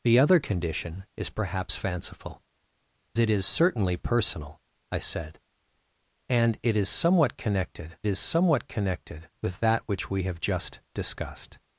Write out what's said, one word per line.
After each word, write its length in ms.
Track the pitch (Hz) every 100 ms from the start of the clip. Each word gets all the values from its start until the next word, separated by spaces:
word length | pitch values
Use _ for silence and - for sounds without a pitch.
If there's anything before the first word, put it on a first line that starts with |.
"The 140 | 120 117
other 220 | 151 180
condition 640 | - 95 82 - 85 90 -
is 140 | - 95
perhaps 460 | - 95 95 92
fanciful, 680 | - 98 90 - - 90 - _ _ _ _ _ _ _ -
it 120 | 110
is 160 | 104
certainly 500 | - - 175 120 92
personal," 680 | 87 - 120 - - 76 - _ _ _
I 80 | 87
said, 400 | - - 80 - _ _ _ _ _ _ _ _ -
"and 320 | 120 117 110
it 120 | 120
is 140 | 104 98
somewhat 480 | - 165 185 135 -
connected 600 | 107 98 90 - 78 -
is 140 | 104 95
somewhat 480 | - 165 180 135 -
connected 600 | - 98 90 - 82 - _
with 160 | 104 90
that 240 | 110 113 -
which 220 | 98 -
we 140 | 98
have 180 | 92 87
just 400 | - 90 - - _
discussed. 640 | - - - 76 - - - _